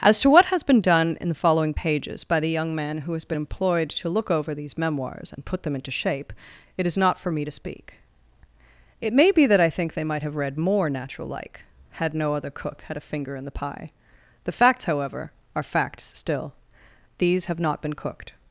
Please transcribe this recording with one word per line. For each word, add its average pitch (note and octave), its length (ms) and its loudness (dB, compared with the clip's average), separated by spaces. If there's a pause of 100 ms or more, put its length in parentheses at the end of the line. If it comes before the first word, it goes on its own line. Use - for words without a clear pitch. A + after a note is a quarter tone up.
As G#3+ 180 6
to C#4 100 6
what E4+ 140 8
has F4+ 180 0
been B3 180 6
done E3 400 4
in F3 80 -2
the D#3+ 60 0
following D#3 400 2
pages - 500 -2
by E3 160 0
the D#3 100 0
young D#3+ 240 -2
man D#3 260 -4
who D3 140 -6
has D#3+ 120 -6
been D#3+ 120 -4
employed E3 540 -2
to - 200 -6
look G#3 200 -2
over D#3 240 0
these D3 240 -10
memoirs D3+ 560 -4
and - 120 -14
put - 180 -6
them D3 120 -2
into C3 140 -8
shape, C#3 440 -4 (440)
it F3+ 80 -2
is F3 140 0
not F#3+ 200 2
for F3+ 120 -4
me D3+ 140 -2
to D3 60 -6
speak. - 440 -12 (1040)
It A3 120 -2
may D#4 180 8
be D4+ 160 6
that G3+ 140 6
I E3 100 4
think E3 240 -4
they D#3+ 80 -4
might D3+ 180 -2
have D3+ 140 -6
read C#3 220 -4
more F3 340 2
natural C3+ 360 -8
like - 340 -12 (320)
had D#3+ 200 -4
no D3+ 220 0
other D3 160 -6
cook - 360 -10
had D3+ 100 -8
a D3 40 -8
finger C#3+ 340 -6
in C3+ 100 -10
the D3 60 -8
pie. - 380 -8 (560)
The F3 60 -2
facts, B3 340 4
however, C#3 460 -2 (240)
are D3+ 80 -2
facts - 500 -4
still. D3 400 -4 (640)
These F3+ 280 2
have E3 140 -4
not D#3+ 220 -2
been D3+ 140 -6
cooked. - 380 -10 (180)